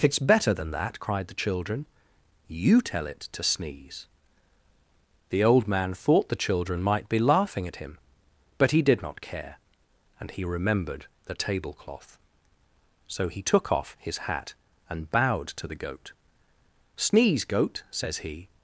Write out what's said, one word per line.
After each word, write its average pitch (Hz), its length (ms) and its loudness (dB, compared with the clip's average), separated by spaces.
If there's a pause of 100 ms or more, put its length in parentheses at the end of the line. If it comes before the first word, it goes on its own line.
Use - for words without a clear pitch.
"It's 143 140 2
better 165 340 4
than 80 200 -2
that," 80 280 -4
cried 98 280 -2
the 95 120 -12
children. 104 460 -2 (640)
"You 110 340 4
tell 82 240 -4
it 73 140 -10 (140)
to - 100 -8
sneeze." - 640 -6 (1200)
The 98 140 2
old 117 240 6
man 95 260 0
thought 160 360 2
the - 180 -2
children 90 340 0
might 101 260 0
be 113 120 0
laughing 143 480 2
at 85 100 -10
him, 76 220 -14 (580)
but 131 140 4
he 156 100 4
did 135 220 4
not 78 180 -10
care, 73 400 -12 (580)
and - 120 -10
he 95 140 -6
remembered 87 640 -2 (200)
the - 80 -8
tablecloth. - 840 -6 (920)
So 92 200 -2
he 98 140 -8
took - 280 2
off - 300 0
his - 180 -6
hat - 360 -6 (340)
and 80 240 -6
bowed 113 360 0
to - 200 -12
the 78 80 -10
goat. - 360 -12 (840)
"Sneeze, 208 480 4
goat," - 460 0
says - 280 -6
he. 82 300 -10 (160)